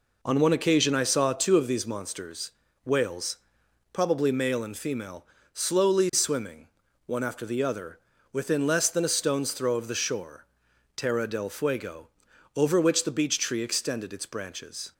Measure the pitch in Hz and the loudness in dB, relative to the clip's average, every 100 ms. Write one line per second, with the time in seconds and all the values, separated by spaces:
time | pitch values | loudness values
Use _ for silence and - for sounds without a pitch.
0 | _ _ - 135 156 160 165 156 143 139 | _ _ 0 4 4 4 4 4 4 2
1 | 127 147 135 127 - 180 127 123 107 104 | 2 2 2 2 4 4 4 -2 -2 -8
2 | 92 - 87 82 - _ _ _ 120 139 | -8 -12 -12 -12 -12 _ _ _ -2 0
3 | 107 87 - - _ _ _ _ _ - | 0 -4 -8 -10 _ _ _ _ _ -2
4 | 180 147 143 131 131 123 110 104 151 127 | 2 4 2 2 0 0 -4 -6 -6 -4
5 | 101 87 _ _ _ - - 175 196 190 | -6 -14 _ _ _ -6 0 4 4 4
6 | 185 - - 139 98 78 80 _ _ _ | 4 2 0 -2 -4 -14 -20 _ _ _
7 | - 120 123 - 110 120 139 107 85 - | -6 -4 -4 -6 -6 -2 -2 -2 -8 -16
8 | _ _ _ 135 135 151 143 165 - 175 | _ _ _ -6 0 0 2 2 2 0
9 | 170 - 151 139 131 - 127 120 113 113 | 0 0 0 0 -2 -2 -2 -2 -2 -4
10 | - 117 80 73 _ _ _ _ _ - | -2 -4 -6 -18 _ _ _ _ _ -4
11 | 127 117 113 107 101 - 147 127 101 80 | -2 0 -2 -4 -4 -2 -2 -2 -6 -12
12 | 80 _ _ _ _ 139 147 180 165 160 | -18 _ _ _ _ 0 4 6 6 4
13 | - 143 147 - - 117 117 - - 120 | 0 0 0 0 -2 -2 -2 -2 -2 -6
14 | 101 98 - 107 92 85 80 - - | -6 -10 -10 -10 -10 -12 -14 -14 -14